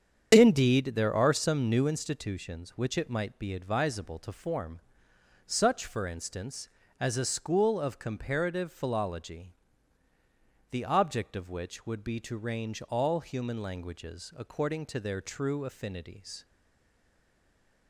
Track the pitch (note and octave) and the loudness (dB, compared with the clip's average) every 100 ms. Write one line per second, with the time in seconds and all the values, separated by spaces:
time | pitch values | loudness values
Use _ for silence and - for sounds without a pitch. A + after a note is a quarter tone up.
0 | _ _ _ A3 A#3+ C#3+ B2+ C3 C3 A2 | _ _ _ 12 12 10 6 6 4 0
1 | G#2+ G#2+ C3 C#3+ - D3+ A#2 A2+ C#3+ D#3 | 2 4 4 4 0 2 2 4 2 0
2 | - D3+ G#2+ F#2+ - E2+ F2+ - B2+ - | -4 -6 -6 -6 -8 -10 -12 -4 -2 -2
3 | D3+ A#2 G2+ - G2+ F#2 F2+ A2 D#3 G#2+ | -2 -2 -4 -6 -6 -6 -2 0 0 -4
4 | D#2+ D#2+ - - E3+ D#3 D#2+ E2 _ _ | -8 -10 -10 -10 -6 -6 -6 -12 _ _
5 | _ _ _ _ - - A3+ C4 - A#2 | _ _ _ _ -6 2 2 2 -6 -4
6 | F#2 E2 - - A2 - - _ _ _ | -4 -6 -8 -8 -8 -10 -16 _ _ _
7 | C3 A#2+ B2 - - F3+ G#3+ G#3+ C#3+ - | -2 -2 -2 -4 0 2 2 2 -4 -4
8 | A#2 G#2+ - C#3+ F3 F3 F3 - C3 A2+ | -6 -6 -4 -2 -2 -4 -6 -6 -2 0
9 | G2+ E2+ - E2 F2+ _ _ _ _ _ | -2 -6 -10 -14 -16 _ _ _ _ _
10 | _ _ _ _ _ _ _ B2+ A2 E3+ | _ _ _ _ _ _ _ -6 2 2
11 | F3 B2 G2 G2+ F2+ F2 F2+ - - A2 | 2 0 -4 -8 -8 -6 -6 -10 -8 -6
12 | G2+ A2+ - A#2 A#2 A2+ A2 G#2+ - A#2 | -4 -6 -6 -8 -4 -4 -6 -8 -4 0
13 | C#3+ E3 - B2+ A#2+ A#2 G2+ F2+ F2 E2+ | 0 0 -4 -6 -4 -4 -6 -6 -8 -10
14 | E2 F2 - - A#2 - D3 D#3 D3+ B2+ | -12 -14 -16 -14 -12 -4 -4 -4 -6 -6
15 | G#2 F#2+ - - C#3 D3 C3+ - G#2+ F#2 | -4 -4 -6 -4 -4 -2 -6 -8 -8 -8
16 | E2 G2+ - - _ _ _ _ _ _ | -12 -16 -16 -18 _ _ _ _ _ _
17 | _ _ _ _ _ _ _ _ | _ _ _ _ _ _ _ _